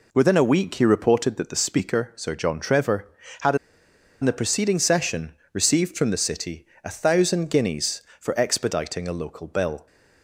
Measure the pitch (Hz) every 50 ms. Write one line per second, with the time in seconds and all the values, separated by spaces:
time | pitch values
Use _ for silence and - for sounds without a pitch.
0 | _ _ _ 123 135 175 190 170 135 113 139 185 196 180 - - 127 110 107 104
1 | - 120 117 117 - 131 107 - - - - - - - - 135 95 - - 117
2 | 120 - _ - - - 78 80 - 85 78 80 - - 135 143 139 - 107 98
3 | - - _ _ - - - - - 139 139 143 _ _ _ _ _ _ _ _
4 | _ _ _ _ 139 131 120 - 120 - - - 208 202 190 165 - - 170 175
5 | - - - 82 80 80 - _ _ _ _ 101 - - 143 165 180 180 - -
6 | 151 117 95 - - - 80 - - 90 82 78 _ _ _ - - 87 - -
7 | - 156 165 180 180 175 185 175 165 156 - 147 117 95 80 76 - - - -
8 | _ _ - _ - - - 117 123 - - - - 113 92 82 76 - - 90
9 | 87 87 87 85 78 76 - - 85 80 _ 98 92 82 76 71 _ _ _ _
10 | _ _ _ _